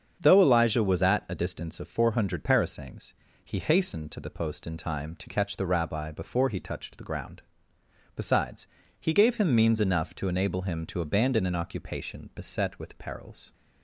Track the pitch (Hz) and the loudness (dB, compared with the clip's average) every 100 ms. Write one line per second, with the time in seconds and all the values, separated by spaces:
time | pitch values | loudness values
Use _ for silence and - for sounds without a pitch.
0 | _ _ 147 196 160 120 117 120 101 90 | _ _ 6 8 8 6 4 2 2 4
1 | 92 104 - 90 87 - 85 - - - | 4 2 -2 -2 -2 -2 -6 -8 -8 0
2 | 117 113 98 85 - 131 87 - 69 98 | 2 2 0 -2 2 2 2 -4 -12 -10
3 | - _ _ _ - 98 - 175 185 82 | -12 _ _ _ -6 -6 2 2 2 -6
4 | 78 - 76 - 80 - 85 82 - 73 | -8 -8 -10 -4 -4 -4 -8 -6 -4 -4
5 | 76 85 - - 101 - 90 87 80 78 | -6 -10 -6 -4 -2 -2 0 0 0 -4
6 | 76 78 78 123 131 98 - 78 - - | -6 -8 -4 -2 0 -2 -6 -8 -10 -14
7 | - 78 64 85 _ _ _ _ _ _ | -6 -6 -6 -14 _ _ _ _ _ _
8 | _ - 107 113 65 - - _ _ _ | _ -4 2 2 0 -8 -16 _ _ _
9 | - 160 226 233 185 117 113 110 101 87 | 0 4 2 2 2 6 4 4 2 2
10 | 78 - 95 90 98 92 95 82 80 87 | -2 -4 -2 0 0 0 -2 -4 -4 -4
11 | 78 98 127 117 92 87 85 85 - 73 | 0 0 2 2 2 -2 -4 -8 -6 -8
12 | - 78 76 - - - 95 - 80 - | -8 -12 -12 -10 -4 -2 -2 -4 -12 -10
13 | - - - - - _ _ _ | -10 -10 -12 -14 -16 _ _ _